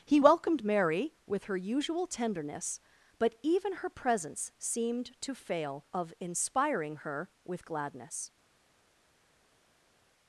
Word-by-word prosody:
He 295 +1 +7
welcomed 310 - +8
Mary 205 - +3
with 200 -2 -2
her 195 -3 -2
usual 295 - -1
tenderness, 205 - -3 0.4
but 230 0 +3
even 380 +6 +3
her 365 +1 -5
presence 230 - -1
seemed 235 +1 -1
to 270 - -4
fail 150 - -5
of 175 -3 -3
inspiring 175 - +1
her 150 +3 -6
with 180 -1 -7
gladness. 145 -6 -6
210 Hz, 110 wpm, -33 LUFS, -, 0.4 s, welcomed